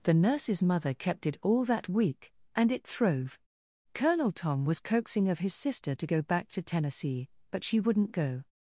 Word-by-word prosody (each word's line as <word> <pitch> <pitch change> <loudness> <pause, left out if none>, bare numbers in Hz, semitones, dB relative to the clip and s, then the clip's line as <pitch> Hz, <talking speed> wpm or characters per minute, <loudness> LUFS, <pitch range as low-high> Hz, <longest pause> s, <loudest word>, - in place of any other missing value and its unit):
The 170 - +4
nurse's 210 - +3
mother 175 -6 +2
kept 175 +4 -3
it 150 - -2
all 230 +6 +4
that 240 -4 0
week, 190 -6 -1 0.2
and 230 +1 +4
it 255 - -4
throve. 140 - -1 0.5
Colonel 310 - +2
Tom 145 -5 -2
was 160 +2 +3
coaxing 220 -3 +1
of 180 - -1
his 190 +1 -1
sister 250 - -1
to 160 - -6
go 160 -1 +1
back 175 +6 -1
to 190 - -6
Tennessee. 140 -5 -2 0.2
But 190 - -4
she 225 -1 +3
wouldn't 210 -2 +2
go. 135 -7 -3
180 Hz, 185 wpm, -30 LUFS, 150-225 Hz, 0.5 s, The